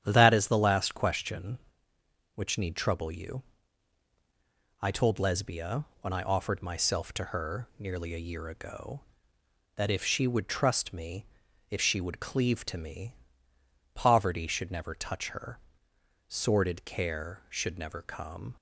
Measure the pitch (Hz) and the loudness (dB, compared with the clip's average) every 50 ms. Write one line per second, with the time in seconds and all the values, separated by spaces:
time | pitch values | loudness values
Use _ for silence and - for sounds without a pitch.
0 | _ 104 104 120 117 113 113 107 98 - 117 107 104 101 98 95 - - - - | _ 6 8 10 10 10 10 8 4 4 4 6 6 6 4 4 2 -2 -2 0
1 | - 92 85 - - - 101 98 90 101 123 - - - _ _ _ _ _ _ | 0 0 0 0 -4 -6 -8 -6 -6 -8 -10 -10 -12 -20 _ _ _ _ _ _
2 | _ _ _ _ _ _ _ - 98 - - - 98 87 87 - - - 90 - | _ _ _ _ _ _ _ -6 -4 -2 0 0 -2 -2 -2 0 0 0 0 0
3 | 82 80 85 87 87 - - 135 - - _ _ _ _ _ _ _ _ _ _ | -2 -6 -6 -8 -8 -8 -8 -10 -10 -12 _ _ _ _ _ _ _ _ _ _
4 | _ _ _ _ _ _ _ _ _ _ _ _ _ _ _ _ - 98 95 - | _ _ _ _ _ _ _ _ _ _ _ _ _ _ _ _ -4 -2 0 4
5 | 131 113 107 - 95 95 90 90 98 - 82 82 82 87 110 143 147 - _ _ | 4 4 4 4 2 2 2 0 -2 -6 -8 -8 -6 -4 -4 -4 -6 -8 _ _
6 | - 98 92 92 - - 98 92 - - 101 - - 87 85 80 - - 101 82 | -6 -4 -2 -2 0 0 0 0 2 -2 -4 -4 -4 -8 -4 -2 0 0 0 -2
7 | 82 - - - 92 - - 87 80 78 87 120 117 - _ - 104 95 90 87 | -4 -6 -6 -8 -6 -4 -4 -4 -4 -4 -4 -6 -8 -10 _ -8 -6 -6 -4 -4
8 | 85 85 85 82 82 85 85 80 82 80 80 - - - - - - - 135 143 | -4 -6 -6 -6 -6 -6 -6 -6 -8 -10 -10 -10 -10 -10 -10 -10 -10 -10 -12 -12
9 | - - _ _ _ _ _ _ _ _ _ _ _ _ _ - 104 104 101 92 | -14 -20 _ _ _ _ _ _ _ _ _ _ _ _ _ -4 0 0 0 0
10 | - - - - 131 123 120 113 98 - - - - 131 - - - - - 87 | 0 -2 0 2 2 2 2 0 0 -2 -2 2 2 2 2 2 -4 -4 -8 -8
11 | 82 82 87 101 - - - _ _ _ _ _ _ _ 104 101 - - - 101 | -8 -8 -8 -10 -10 -14 -20 _ _ _ _ _ _ _ -4 0 0 0 0 0
12 | 90 90 80 - - - - 135 127 123 120 - - - - 87 82 78 - 87 | -2 -4 -6 -6 -10 -4 0 0 2 2 0 0 -2 -8 -8 -8 -8 -10 -10 -10
13 | 95 120 - - - _ _ _ _ _ _ _ _ _ _ _ _ _ _ - | -12 -12 -12 -16 -20 _ _ _ _ _ _ _ _ _ _ _ _ _ _ 2
14 | - 127 117 113 101 92 87 85 82 80 - - 92 85 90 82 - 85 80 - | 6 8 8 8 6 2 -2 -2 -4 -4 -4 -4 -4 -4 -6 -6 -6 -8 -8 -8
15 | - - - - - - - - - - 120 - - - _ _ _ _ _ _ | -6 -6 -6 -6 -6 -8 -8 -8 -10 -10 -12 -12 -16 -20 _ _ _ _ _ _
16 | _ _ _ _ _ _ - - - 123 107 104 95 90 85 - - - - - | _ _ _ _ _ _ -8 -2 2 4 4 4 4 2 0 -4 -8 -10 -4 -2
17 | 90 85 80 78 78 82 92 - - _ - - - 90 82 90 80 78 - - | -2 -2 -2 -4 -6 -8 -10 -14 -16 _ -6 -4 -4 -4 -4 -6 -8 -8 -8 -10
18 | - - - - 78 78 85 90 101 120 123 - | -10 -10 -10 -10 -10 -10 -10 -10 -10 -10 -10 -10